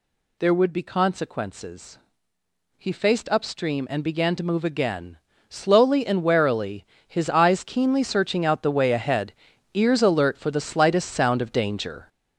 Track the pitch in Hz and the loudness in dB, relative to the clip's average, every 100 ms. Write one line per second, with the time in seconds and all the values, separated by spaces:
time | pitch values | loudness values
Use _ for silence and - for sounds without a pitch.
0 | _ _ _ _ 175 175 185 165 - 180 | _ _ _ _ 0 2 2 -2 -4 0
1 | 190 - 156 - 101 - 95 87 - - | 0 -2 -8 -6 -8 -8 -14 -14 -20 -20
2 | _ _ _ _ _ _ _ _ 190 - | _ _ _ _ _ _ _ _ -8 0
3 | 202 226 - 214 - - 165 143 131 143 | 0 0 -2 -4 -4 -8 -4 -4 -4 -6
4 | 151 160 165 175 175 170 165 143 127 92 | -4 -2 -2 -2 -2 -2 -2 -2 -4 -4
5 | 87 85 _ _ _ - - 202 262 285 | -12 -18 _ _ _ -10 4 6 6 2
6 | - 190 165 165 147 113 101 101 _ _ | 0 0 2 4 4 0 -4 -10 _ _
7 | _ 175 160 151 170 185 - 254 262 269 | _ -4 0 4 4 2 -2 -2 0 0
8 | 254 202 185 185 160 156 147 143 131 117 | 0 -2 -2 -2 0 0 0 0 2 0
9 | 127 123 101 _ _ _ _ 196 226 247 | 0 -2 -2 _ _ _ _ 0 2 4
10 | 220 156 139 135 151 147 - 165 156 175 | 4 4 0 0 -4 -4 -4 2 2 2
11 | - - 127 123 117 127 104 104 90 73 | -4 0 0 0 0 -2 -2 -4 -8 -12
12 | - _ _ | -20 _ _